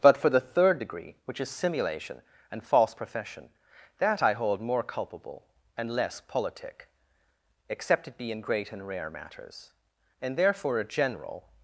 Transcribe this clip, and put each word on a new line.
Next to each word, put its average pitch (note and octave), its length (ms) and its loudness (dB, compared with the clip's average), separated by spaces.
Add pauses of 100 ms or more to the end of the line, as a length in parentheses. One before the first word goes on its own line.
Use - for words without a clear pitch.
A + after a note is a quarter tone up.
But C#3 160 10
for D#3+ 120 2
the B2+ 100 4
third F3 400 4
degree, F2 480 -10
which - 160 -8
is C3 80 -4
simulation, F#2 720 -4 (300)
and A2 120 -8
false A2+ 320 4
profession; - 560 -10 (480)
that G3+ 260 0
I A2+ 120 4
hold G#2 280 0
more A#2+ 220 -2
culpable, F2+ 640 -8 (340)
and A#2 100 -4
less A#2 380 -4
politic; - 640 -6 (800)
except D#3+ 400 0
it B2+ 100 -18
be A#2 140 -6
in A2 80 -6
great G#2 320 -2
and G2 160 -10
rare F2+ 200 -6
matters. - 600 -16 (500)
And C3 160 -4
therefore E3 440 0
a G#2+ 40 -2
general G2+ 600 -4 (200)